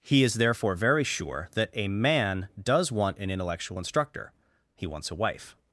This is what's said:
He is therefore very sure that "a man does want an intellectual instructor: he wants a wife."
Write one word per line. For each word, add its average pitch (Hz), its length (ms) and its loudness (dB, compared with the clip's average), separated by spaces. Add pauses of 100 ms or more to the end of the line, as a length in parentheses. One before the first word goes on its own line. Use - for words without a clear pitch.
He 139 220 6
is 117 100 4
therefore 113 420 2
very 127 280 2
sure 73 500 -4
that 110 200 0
"a 104 140 -2
man 101 640 0 (120)
does 147 300 2
want 101 280 0
an 98 100 -4
intellectual 92 500 -4
instructor: - 560 -4 (420)
he 95 120 -8
wants 76 240 -8
a 82 40 -6
wife." 95 400 -4 (180)